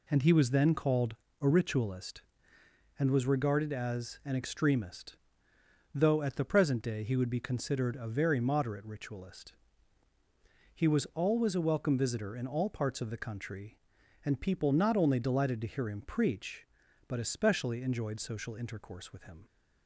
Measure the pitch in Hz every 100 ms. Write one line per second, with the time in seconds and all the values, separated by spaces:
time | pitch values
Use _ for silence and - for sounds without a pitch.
0 | _ 143 139 165 123 139 151 156 139 127
1 | 120 - _ _ 143 170 180 135 110 92
2 | - - _ _ _ - _ _ _ -
3 | 139 135 127 135 143 147 151 135 120 120
4 | 120 - 143 131 - - 151 135 90 -
5 | - - _ _ _ _ _ _ _ 139
6 | 156 156 143 - 135 202 165 120 117 107
7 | 107 131 123 120 - 123 - 135 123 120
8 | 113 117 165 131 120 147 123 101 107 107
9 | - 101 92 - - _ _ _ _ _
10 | _ _ _ _ _ _ _ - 160 151
11 | - - 180 233 226 180 160 156 156 131
12 | 131 117 101 120 123 147 208 - 139 -
13 | 117 113 - 101 - 98 104 _ _ _
14 | _ _ 147 135 - 185 147 143 208 214
15 | 156 127 131 131 139 117 113 - 113 104
16 | - - 214 98 - - _ _ _ _
17 | _ 120 110 - 214 190 127 117 131 120
18 | 110 107 - 110 - 107 117 110 - 90
19 | - 92 - 82 - _ _ _